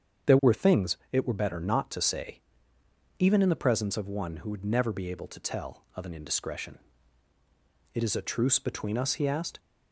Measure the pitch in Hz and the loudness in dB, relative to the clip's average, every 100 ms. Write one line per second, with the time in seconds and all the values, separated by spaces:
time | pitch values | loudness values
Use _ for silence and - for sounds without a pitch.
0 | _ _ - 135 131 110 196 143 90 - | _ _ 4 6 6 6 4 4 2 -6
1 | _ 131 131 101 104 85 90 120 131 - | _ -2 -2 -2 -2 -2 0 0 0 -4
2 | - 71 - - _ _ _ _ _ _ | -4 -4 -8 -14 _ _ _ _ _ _
3 | _ _ 185 202 190 160 135 110 104 107 | _ _ 4 4 4 4 2 2 0 -4
4 | 101 101 85 78 107 104 104 117 120 98 | -4 -4 -4 -6 -6 -6 0 0 0 -2
5 | 90 87 80 - - 104 69 - _ - | -6 -8 -10 -10 -8 -6 -8 -12 _ -10
6 | 90 80 76 - 80 73 - - _ _ | -8 -10 -6 -6 -4 -8 -10 -16 _ _
7 | _ _ _ _ _ _ _ _ _ 117 | _ _ _ _ _ _ _ _ _ -2
8 | 113 104 - - 127 - - - 104 113 | -2 -2 -4 0 2 2 -2 -4 -4 -2
9 | 139 - 143 147 170 - _ _ _ | -2 -2 -2 -2 -6 -12 _ _ _